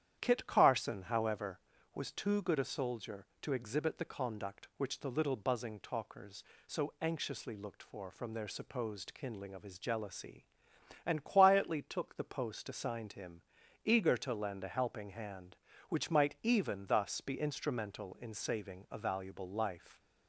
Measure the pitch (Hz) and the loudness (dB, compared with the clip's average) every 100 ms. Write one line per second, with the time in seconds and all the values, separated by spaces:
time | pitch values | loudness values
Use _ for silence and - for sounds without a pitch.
0 | _ _ - 240 - - 151 127 - 104 | _ _ 2 2 4 10 10 10 0 -6
1 | 90 117 110 107 101 92 _ _ _ - | 0 2 2 0 -4 -6 _ _ _ -8
2 | 139 - 202 208 180 147 127 - 127 117 | -6 -4 0 2 2 0 0 -2 -2 -2
3 | - 101 - _ - 131 120 135 151 - | -6 -8 -10 _ -2 -2 0 0 0 -2
4 | 160 - 123 107 98 - - _ 135 - | -6 -2 -2 -2 -4 -6 -20 _ -4 -2
5 | 139 127 151 120 113 123 117 107 - 120 | -2 0 0 0 0 0 -2 -8 -4 -6
6 | - 117 104 98 - - - - 147 _ | -6 -14 -14 -16 -18 -20 -8 -2 -2 _
7 | 160 165 - 135 - 107 101 - - 110 | -2 -2 -4 -6 -6 -6 -8 -10 -12 -10
8 | 95 - 117 113 107 - - 131 113 104 | -10 -6 -6 -4 -6 -8 -6 -4 -2 -4
9 | - - 131 104 98 95 98 92 - 113 | -10 -8 -6 -6 -8 -8 -12 -8 -2 -2
10 | 101 - - - _ _ _ - - - | -2 -8 -12 -16 _ _ _ -20 -20 -8
11 | - 156 - 196 190 196 185 156 - - | -2 -2 4 10 10 10 4 -4 -2 -4
12 | - - 135 - 120 - - - 131 117 | -4 -6 -6 -2 -4 -4 -10 -4 -4 -4
13 | 107 - 90 85 _ _ - _ - 233 | -6 -8 -10 -12 _ _ -20 _ 2 4
14 | 165 123 - 110 104 98 95 127 123 117 | 6 2 0 -2 -2 -2 -4 0 -2 -2
15 | 104 101 104 95 90 - _ - - 156 | -8 -8 -8 -8 -14 -20 _ -20 -4 -4
16 | - 160 147 - 220 240 127 98 98 117 | 2 4 4 0 2 2 2 -4 2 2
17 | 101 - - 135 147 - 147 123 104 - | 2 -6 -6 -2 -4 -2 -2 -2 -4 -6
18 | 98 104 113 107 - 113 98 92 101 107 | -10 -8 -10 -6 -2 -2 -4 -12 -10 -4
19 | 104 95 95 98 92 104 107 87 - - | -2 -2 -4 -6 -6 -2 -2 -4 -16 -20
20 | _ _ | _ _